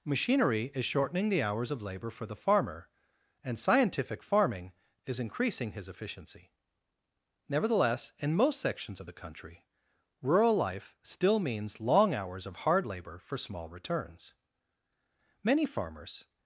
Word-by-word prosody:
Machinery 140 - +2
is 130 -2 -2
shortening 175 - +1
the 185 -8 +2
hours 110 +4 -2
of 140 -7 -4
labor 100 +3 -7
for 115 0 -9
the 105 -1 -9
farmer, 200 - +1 0.5
and 120 -3 -4
scientific 245 - +3
farming 115 - +1 0.3
is 130 -1 -3
increasing 125 - -1
his 100 -5 -10
efficiency; - - -11 1.0
nevertheless, 145 - +1
in 150 +3 -1
most 270 - +4
sections 100 - -4
of - - -13
the - - -15
country 85 +1 -15 0.6
rural 210 - +5
life - - -3
still 205 +4 +2
means 110 - -4
long 190 - +5
hours 95 -1 -5
of 95 -1 -11
hard 175 +5 +3
labor 85 -3 -9
for - - -8
small 85 -2 -6
returns. 90 - -7 1.1
Many 275 +8 +4
farmers 80 - -7
130 Hz, 140 wpm, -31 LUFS, -, 1.1 s, rural